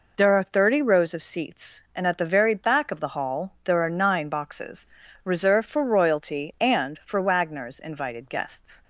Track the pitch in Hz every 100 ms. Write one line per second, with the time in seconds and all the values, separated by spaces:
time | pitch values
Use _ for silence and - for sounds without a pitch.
0 | _ - 202 196 190 202 202 285 262 185
1 | 170 160 - 170 151 - - - _ -
2 | 180 170 165 196 220 202 226 269 294 160
3 | 151 147 131 135 190 _ - 175 165 170
4 | 196 180 151 151 147 - - - - -
5 | - - - 175 190 208 214 302 269 208
6 | 170 151 - 147 147 _ 247 214 135 156
7 | - 202 190 180 165 151 120 - 160 147
8 | 135 117 131 104 - - - -